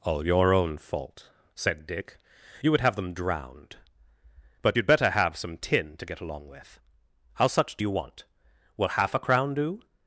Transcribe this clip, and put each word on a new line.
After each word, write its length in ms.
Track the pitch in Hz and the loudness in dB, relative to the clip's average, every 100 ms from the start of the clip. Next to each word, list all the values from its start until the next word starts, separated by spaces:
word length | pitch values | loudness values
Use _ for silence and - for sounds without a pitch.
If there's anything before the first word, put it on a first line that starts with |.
"All 220 | - 76 | -2 -2
your 280 | 80 90 92 | 2 4 6
own 240 | 95 85 76 | 4 2 -4
fault," 520 | - 80 67 - - _ _ | -6 -6 -6 -16 -20 _ _
said 320 | - - 78 | -4 -4 -4
Dick, 320 | 78 85 - - _ _ - - | -8 -8 -8 -20 _ _ -20 -4
"you 80 | 151 | 0
would 100 | 151 | 2
have 140 | 123 | 2
them 180 | 98 92 | 0 -6
drowned. 640 | 87 90 82 64 67 - - _ _ - _ - - - _ | -4 -4 -4 -6 -18 -20 -20 _ _ -20 _ -20 -20 -20 _
But 160 | - 120 | 0 2
you'd 100 | 101 | 4
better 240 | 151 117 | 4 4
have 260 | 104 87 - | 2 0 -2
some 200 | 87 82 | -10 -10
tin 380 | - 135 78 76 | -2 0 -2 -12
to 80 | - | -12
get 140 | 85 | -8
along 280 | 82 73 73 | -8 -10 -12
with. 320 | 69 - - _ _ _ _ _ - | -20 -20 -20 _ _ _ _ _ 0
How 120 | 131 | 2
such 280 | - - - | 2 -2 -2
do 80 | |
you 100 | 104 | -2
want? 340 | 98 71 - - _ _ _ _ - | -2 -6 -16 -20 _ _ _ _ -2
Will 120 | 95 | -2
half 240 | - 98 | 0 0
a 60 | 131 | -2
crown 360 | - 127 139 | 2 2 2
do?" 260 | 139 151 208 _ _ | -2 -4 -6 _ _